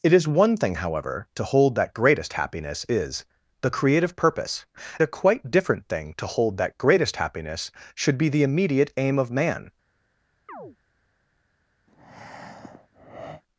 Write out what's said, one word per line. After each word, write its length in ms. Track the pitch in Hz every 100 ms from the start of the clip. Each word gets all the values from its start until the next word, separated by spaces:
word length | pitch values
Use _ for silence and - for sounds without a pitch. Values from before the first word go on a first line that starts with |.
It 100 | 165
is 140 | 180 156
one 300 | 147 220 220
thing, 160 | 107
however, 540 | 85 90 78 65 67 -
to 80 | -
hold 320 | 107 135 139
that 180 | 110 92
greatest 400 | - 127 147 -
happiness 540 | - 73 82 76 73 -
is, 340 | 113 73 65 - _ _ _
the 80 | 131
creative 460 | - 139 151 175
purpose, 500 | - 165 - - - - - - -
a 60 | 156
quite 420 | - 185 233 123
different 400 | 175 185 101 -
thing 240 | 82 76 -
to 80 | 101
hold 320 | - 113 95
that 180 | 92 _
greatest 400 | 127 185 135 -
happiness 560 | 80 - 78 80 - - -
should 240 | - - 131
be 100 | 156
the 160 | 147
immediate 480 | 139 147 190 135 147 -
aim 200 | 135 139
of 140 | 120
man. 400 | 123 160 101 - _ _ _ _ _ _ _ - - 415 247 _ _ _ _ _ _ _ _ _ _ _ _ - - - - - - - - _ _ - - - - _